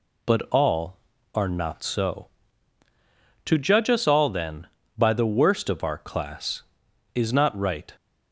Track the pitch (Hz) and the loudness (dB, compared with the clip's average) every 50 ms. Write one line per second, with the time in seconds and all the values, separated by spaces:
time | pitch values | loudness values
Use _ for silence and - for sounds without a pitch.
0 | _ _ _ _ _ - 113 107 - - - 135 143 123 85 80 85 90 - _ | _ _ _ _ _ 0 0 0 2 0 2 4 4 4 2 0 -4 -6 -10 _
1 | _ _ _ _ _ _ - 110 101 95 90 87 82 80 78 - - - - 104 | _ _ _ _ _ _ -2 -2 -2 0 -2 -2 -2 -4 -6 -8 -10 -6 -2 -2
2 | 98 92 - - - _ _ _ _ _ _ _ _ _ _ _ _ _ _ _ | -2 -2 -2 -6 -12 _ _ _ _ _ _ _ _ _ _ _ _ _ _ _
3 | _ _ _ _ _ _ _ _ _ - 165 147 143 - 202 220 220 - 247 233 | _ _ _ _ _ _ _ _ _ 0 0 0 2 2 2 2 4 2 0 2
4 | - 151 147 151 151 127 92 90 82 80 78 78 78 _ _ _ _ _ _ 107 | 2 2 4 4 2 2 0 -4 -4 -4 -8 -10 -14 _ _ _ _ _ _ 2
5 | 113 110 113 110 117 110 107 110 147 185 202 - - - 92 78 - 78 76 73 | 2 2 4 2 0 0 2 4 4 4 2 0 -2 -4 -4 -2 -2 -4 -4 -6
6 | _ - - 87 76 73 73 - - - - - _ _ _ _ _ _ _ _ | _ -6 -6 -6 -6 -6 -10 -10 -10 -10 -10 -10 _ _ _ _ _ _ _ _
7 | _ _ _ 127 117 110 120 143 147 151 - 98 98 95 85 76 - - - _ | _ _ _ -4 -2 0 2 2 2 0 0 -2 -2 -2 -2 -4 -8 -16 -20 _
8 | _ _ _ _ _ _ | _ _ _ _ _ _